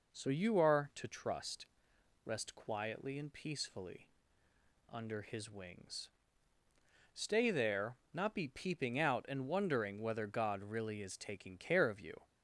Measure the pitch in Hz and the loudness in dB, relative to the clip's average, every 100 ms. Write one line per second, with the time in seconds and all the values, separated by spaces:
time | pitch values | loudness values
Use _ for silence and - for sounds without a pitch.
0 | _ - 135 143 214 208 156 147 147 - | _ -6 -2 2 4 8 8 6 4 -8
1 | 123 - 117 78 - - - _ _ _ | -10 -4 -2 -2 -4 -10 -14 _ _ _
2 | _ _ - 110 - - - 104 110 110 | _ _ -6 -4 -6 -10 -4 -2 -2 -2
3 | 135 143 147 - 156 143 - 107 92 - | -4 -6 -8 -8 -6 -4 -6 -6 -10 -10
4 | - _ _ _ _ _ _ _ - 120 | -18 _ _ _ _ _ _ _ -12 -10
5 | 113 107 101 113 104 101 90 - - - | -4 -6 -4 -6 -6 -10 -12 -14 -12 -12
6 | - _ _ _ _ _ _ _ _ - | -12 _ _ _ _ _ _ _ _ -20
7 | - - - 214 240 165 110 101 110 127 | -20 -10 2 4 4 4 4 4 -2 -6
8 | _ 156 208 214 147 - 190 170 123 127 | _ -2 -2 0 -4 -2 -4 0 0 2
9 | 156 120 - 135 131 185 202 131 101 101 | 4 2 0 -4 0 0 2 2 2 -2
10 | 110 113 107 117 110 98 101 110 110 107 | -2 0 0 0 0 0 -2 -2 -2 -4
11 | 95 - - 101 95 90 - 175 135 104 | -6 -8 -8 -8 -10 -14 2 6 6 2
12 | 80 - - _ | -10 -12 -16 _